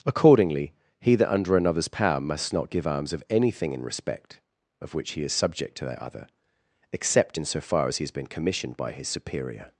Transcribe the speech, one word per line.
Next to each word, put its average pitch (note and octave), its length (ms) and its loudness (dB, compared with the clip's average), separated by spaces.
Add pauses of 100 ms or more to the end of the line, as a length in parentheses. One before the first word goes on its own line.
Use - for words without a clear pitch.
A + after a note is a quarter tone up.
Accordingly F#2 680 6 (260)
he A#2+ 160 6
that A2 160 4
under F#2+ 260 2
another's E2+ 300 2
power E2 340 0
must D2+ 320 -4
not F2 160 -2
give F2 160 -4
alms D2 280 -2
of D#2 160 -8
anything A2 440 0
in B1+ 100 -8
respect - 560 -10 (400)
of - 140 -12
which D2+ 180 -6
he D2+ 120 -6
is C#2+ 100 -6
subject - 440 -4
to C#2+ 80 -8
that B1 140 -8
other, A#1+ 280 -14 (640)
except - 480 0
in D#2 80 -6
so D2 160 -6
far D2 280 0
as C2 100 -4
he D#2 60 -4
has C2+ 60 -8
been C2+ 160 -8
commissioned D#2+ 520 -4
by A#1+ 160 -6
his C2+ 160 -12
superior. B1+ 720 -10